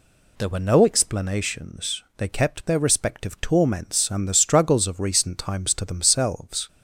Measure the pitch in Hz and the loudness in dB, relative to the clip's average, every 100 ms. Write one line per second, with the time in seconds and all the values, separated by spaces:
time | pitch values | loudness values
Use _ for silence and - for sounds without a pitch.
0 | _ _ _ _ 98 92 95 135 226 - | _ _ _ _ -4 -2 4 6 6 2
1 | - 104 92 104 - - - - - - | 0 -2 -2 -2 -4 -8 -14 -12 -10 -10
2 | _ - 98 - 143 - - 160 143 - | _ -8 -6 0 -2 -2 -2 0 2 0
3 | - - 95 - - 165 147 92 - - | -2 -4 -12 -8 0 2 4 0 -4 -4
4 | - 101 95 95 - 151 160 131 98 90 | -2 -2 0 0 4 4 4 2 2 -2
5 | 98 95 92 90 - 98 92 - 95 87 | 0 0 0 -6 -6 -4 -2 -4 -4 0
6 | 87 - 123 87 - - - _ | 2 2 0 -4 -8 -10 -10 _